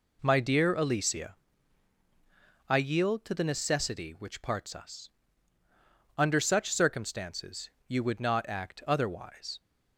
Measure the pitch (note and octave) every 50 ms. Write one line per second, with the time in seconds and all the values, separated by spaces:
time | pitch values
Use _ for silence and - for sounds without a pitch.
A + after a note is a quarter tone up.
0 | _ _ _ _ - C3+ C3+ C3+ A#2+ C3+ C3+ D3 D#3+ F3 F3+ D#3+ D#3 C#3 B2 G#2
1 | - - - E2 D2+ - - _ _ _ _ _ _ _ _ _ _ _ _ _
2 | _ _ _ _ _ _ _ _ _ _ _ _ _ - C3 C3+ C#3 C3+ D3+ E3
3 | F3+ G3 A3 A3 _ - G3+ D#3+ E3+ D#3 C#3+ - - - D3+ D3 - - G#2+ -
4 | D#2+ D#2+ E2 - G2+ G2 - - - - A2+ G2+ - - - - - - - -
5 | - - _ _ _ _ _ _ _ _ _ _ _ _ _ _ _ _ _ _
6 | _ _ _ - D3+ D3+ D3+ D3+ - - F#3 G#3+ - - - - F3 D3 - B2+
7 | G#2+ - - A2+ F#2+ F2 - - - - - - - - _ _ _ _ B2 B2+
8 | A#2 A#2+ A2+ G#2 A#2+ A#2+ A#2 A2+ - - G#2 G2 F#2 - - - - C#3+ D3 D3
9 | B2 G2+ F2 G#2 - F2 - - - - - - _ _ _ _ _ _ _